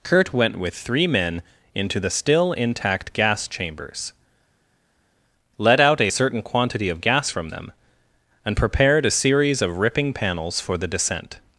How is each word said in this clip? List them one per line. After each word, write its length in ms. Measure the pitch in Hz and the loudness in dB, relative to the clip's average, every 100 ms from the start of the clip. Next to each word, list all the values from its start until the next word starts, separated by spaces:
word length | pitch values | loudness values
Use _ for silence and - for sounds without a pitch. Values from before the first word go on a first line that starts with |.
Kurt 300 | - 180 185 | 4 2 2
went 240 | 123 113 92 | 2 0 0
with 160 | 90 | -6
three 320 | - - 127 180 | -6 -4 0 2
men 340 | 117 87 85 - _ _ | 2 0 -4 -10 _ _
into 260 | - 98 107 | -6 -4 -2
the 100 | 92 | -4
still 440 | - - 156 180 | -2 2 2 2
intact 600 | 170 120 117 101 95 - | -2 -4 -2 -2 -2 -4
gas 340 | - 107 104 - | 0 0 0 -6
chambers, 640 | - 85 76 69 - - _ _ _ _ _ _ _ _ _ _ _ _ _ _ - | -8 -8 -8 -12 -12 -12 _ _ _ _ _ _ _ _ _ _ _ _ _ _ 0
let 220 | 110 135 | 4 6
out 220 | 143 151 | 6 4
a 80 | 104 | 0
certain 340 | - 131 120 | 2 0 0
quantity 480 | - 123 120 110 98 | -2 -2 0 -2 -4
of 120 | 85 | -2
gas 280 | 113 135 - | 0 0 0
from 200 | 95 80 | -6 -8
them, 240 | - - _ _ _ _ _ _ _ | -10 -14 _ _ _ _ _ _ _
and 120 | 107 107 | -4 0
prepared 480 | 113 - 139 156 | 0 4 4 4
a 60 | 123 | 2
series 500 | - 139 139 143 135 | 0 2 4 2 0
of 160 | 90 87 | -2 0
ripping 360 | 110 - 143 | 0 0 -4
panels 460 | 127 101 87 85 - | -2 -4 -2 -4 -6
for 180 | - 90 | -4 -4
the 100 | 87 | -2
descent. 520 | 92 - 82 - - _ | -4 -4 -6 -8 -20 _